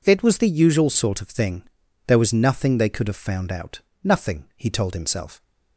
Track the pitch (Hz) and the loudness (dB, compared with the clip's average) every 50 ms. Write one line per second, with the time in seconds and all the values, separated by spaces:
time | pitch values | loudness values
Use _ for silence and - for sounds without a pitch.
0 | _ 196 196 190 - 233 208 - 233 208 160 151 165 165 147 160 156 139 - - | _ 2 2 4 4 0 2 2 0 0 2 4 4 4 6 4 2 2 0 0
1 | - 107 98 - 101 - - - 110 95 90 90 - - _ _ _ _ _ _ | -2 -2 -2 -4 -10 -8 -4 -2 -2 -2 -4 -8 -14 -20 _ _ _ _ _ _
2 | _ - 123 117 117 107 120 110 117 135 127 - - 135 127 113 110 107 - - | _ 2 4 4 4 2 2 2 2 2 0 0 0 0 2 2 0 -2 -2 -4
3 | 113 104 98 - - - 95 95 92 87 95 87 85 - - - _ _ _ _ | -6 -6 -6 -6 -6 -6 -4 -4 -4 -6 -8 -10 -10 -14 -18 -20 _ _ _ _
4 | - 190 202 - - - 82 73 67 _ _ _ - 113 - - 104 92 - 92 | -2 -2 -2 0 -2 -8 -8 -8 -12 _ _ _ -8 -6 -4 -4 -4 -4 -6 -6
5 | 80 - - 95 - - - _ _ _ _ _ _ _ _ | -6 -6 -8 -8 -10 -14 -18 _ _ _ _ _ _ _ _